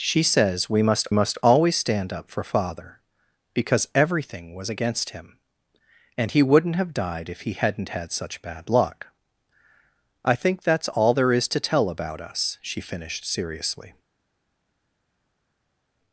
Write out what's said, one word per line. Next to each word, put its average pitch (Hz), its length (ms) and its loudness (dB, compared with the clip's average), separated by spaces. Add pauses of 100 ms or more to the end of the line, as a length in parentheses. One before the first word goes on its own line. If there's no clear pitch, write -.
She - 200 0
says 95 440 2
we 107 140 2
must 107 300 2
must 104 320 2
always 156 320 6
stand 98 380 -2
up 82 180 -10
for - 140 -6
father, 87 560 -4 (520)
because - 400 0
everything 135 600 0
was 95 160 -8
against 117 400 -4
him, 87 300 -16 (800)
and 110 100 0
he 143 140 6
wouldn't 165 320 6
have 175 180 -2
died 85 360 -4
if 87 120 -10
he 107 120 -6
hadn't 104 360 -2
had 85 220 -8
such - 320 -10
bad 82 260 -12
luck. 107 380 2 (1160)
I 123 120 2
think 185 260 -2
that's 160 260 0
all 117 280 2
there 127 160 2
is 120 160 2
to - 120 -4
tell 123 300 0
about 80 320 -8
us," - 400 -8
she - 180 -8
finished - 460 -10
seriously. 82 680 -8 (2250)